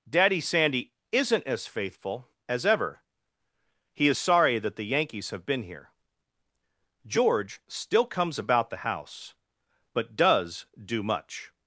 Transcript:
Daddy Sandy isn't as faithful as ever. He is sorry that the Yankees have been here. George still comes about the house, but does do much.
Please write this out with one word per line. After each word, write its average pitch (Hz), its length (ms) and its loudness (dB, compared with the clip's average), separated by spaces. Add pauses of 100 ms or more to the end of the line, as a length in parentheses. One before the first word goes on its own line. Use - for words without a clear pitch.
Daddy 180 320 4
Sandy 147 520 0 (180)
isn't 233 340 0
as 127 220 -4
faithful 101 600 -6 (220)
as 123 160 -4
ever. 123 360 0 (920)
He 143 140 2
is 139 100 2
sorry 160 440 4
that 101 160 -4
the 107 100 -6
Yankees 120 460 -4
have 95 140 -10
been 131 180 -4
here. 82 260 -16 (1160)
George 113 640 0
still - 380 0
comes 175 320 -4
about 117 320 2
the 92 80 -10
house, - 560 -8 (600)
but 113 220 -4
does 104 500 2 (180)
do 110 180 -4
much. - 500 -6 (140)